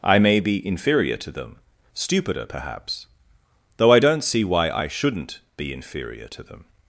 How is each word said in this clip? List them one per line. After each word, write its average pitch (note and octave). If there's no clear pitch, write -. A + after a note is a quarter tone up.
I G2+
may G#2
be G2+
inferior F#2+
to -
them, B1
stupider F2
perhaps, -
though A#2
I A#2+
don't C#3+
see A#2
why F2
I -
shouldn't F#2+
be C#2+
inferior A#1
to -
them. -